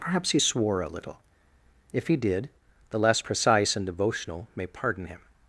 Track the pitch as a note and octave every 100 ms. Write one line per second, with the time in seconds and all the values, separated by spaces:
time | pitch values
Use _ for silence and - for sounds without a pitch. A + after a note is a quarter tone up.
0 | - F3+ F3+ D3+ - B2+ G#2+ F#2+ D#2+ E2
1 | - - _ _ _ _ _ _ _ B2+
2 | - D#3 A2 F#2 C#3 _ _ _ _ A2
3 | A2 A2 - G#2 B2+ A2 G2+ G#2+ F#2 F2
4 | G#2 - - E2+ A2+ - F#2 - B2 F#2+
5 | E2+ E2+ _ _